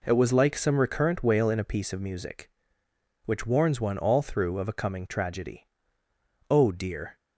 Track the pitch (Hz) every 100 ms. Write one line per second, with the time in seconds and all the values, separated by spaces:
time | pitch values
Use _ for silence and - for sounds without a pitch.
0 | - 120 120 127 143 - 151 143 127 -
1 | 151 175 120 107 113 110 101 107 95 95
2 | 98 92 90 - - _ _ _ _ _
3 | _ _ - 107 110 127 160 127 107 98
4 | 98 131 143 - 87 95 95 - 101 92
5 | 90 - 90 92 85 - _ _ _ _
6 | _ _ _ _ _ 147 120 90 92 78
7 | 82 - _